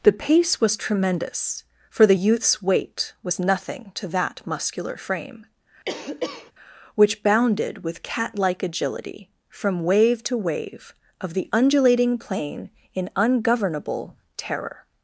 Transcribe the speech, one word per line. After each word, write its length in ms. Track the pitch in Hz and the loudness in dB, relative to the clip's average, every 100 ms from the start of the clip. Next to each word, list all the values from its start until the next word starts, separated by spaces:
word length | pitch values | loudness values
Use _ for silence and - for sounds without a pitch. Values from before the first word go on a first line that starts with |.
The 80 | 214 | 4
pace 480 | 208 - 320 339 - | 4 2 4 4 0
was 180 | 220 - | 0 -2
tremendous, 840 | - 202 190 175 - - - - _ _ _ | -2 0 0 -2 -4 -8 -8 -10 _ _ _
for 160 | - 208 | 4 6
the 80 | |
youth's 480 | 190 196 233 - - | 6 4 2 0 -2
weight 540 | 185 180 - - - _ | 0 0 -2 -8 -10 _
was 160 | 185 175 | -8 -2
nothing 540 | 185 185 - - 202 | 0 0 -2 -12 -12
to 140 | - 180 | -10 -4
that 340 | 185 165 - | -4 -4 -6
muscular 540 | - 160 - - 175 - | -8 -6 -6 -6 -8 -8
frame, 480 | - 185 - - - _ _ _ - - 247 - - - - _ - - - | -6 -8 -8 -16 -20 _ _ _ -10 -10 -10 -8 -8 -8 -20 _ -20 -20 -10
which 300 | - 208 - | 4 4 4
bounded 600 | 208 214 247 208 135 - | 2 2 2 0 -2 -4
with 200 | 165 165 | -8 -8
cat 340 | - - 226 208 | -10 -6 -6 0
like 240 | 190 180 | -2 0
agility 680 | 175 - 139 107 - - - _ _ | -4 -2 -4 -4 -10 -14 -18 _ _
from 340 | - 202 180 | -4 -2 0
wave 380 | 165 202 226 233 | 2 4 4 2
to 140 | - 240 | -2 -2
wave 560 | 185 143 - - - _ _ _ | -2 -4 -6 -12 -20 _ _ _
of 140 | 170 | -4
the 160 | 170 - | -4 -2
undulating 680 | 220 269 285 262 247 240 240 | 2 4 6 6 6 2 0
plain 500 | - 196 147 - 185 _ _ | -4 -6 -4 -8 -12 _ _
in 160 | - 180 - | -6 -4 0
ungovernable 1000 | 226 254 226 240 196 151 - 113 175 - _ - | 2 2 2 0 0 -2 -4 -6 -6 -14 _ -14
terror. 480 | - 147 - - _ _ | -6 -6 -6 -12 _ _